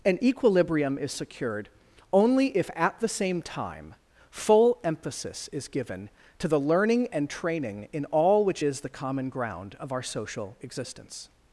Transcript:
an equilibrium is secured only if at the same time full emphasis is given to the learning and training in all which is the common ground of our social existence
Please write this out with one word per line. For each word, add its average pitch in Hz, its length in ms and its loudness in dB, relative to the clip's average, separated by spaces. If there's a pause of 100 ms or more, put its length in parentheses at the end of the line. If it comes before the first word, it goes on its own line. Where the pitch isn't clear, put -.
an 190 200 2
equilibrium 170 720 4
is 135 140 -6
secured 110 580 -6 (440)
only 254 340 6 (100)
if 165 180 0
at 165 240 0
the 226 80 -2
same 185 340 -2
time 78 540 -10 (360)
full 226 520 4
emphasis - 720 -6
is 139 140 -8
given 104 420 -8 (300)
to - 80 -4
the 151 120 2
learning 202 520 2
and 147 180 -2
training 127 640 -6
in 147 120 -4
all 185 380 4
which 185 200 0
is 143 200 0
the 127 80 -10
common 135 400 -4
ground 101 500 -8
of 139 120 -10
our 127 120 -4
social 107 580 -8
existence - 680 -12 (240)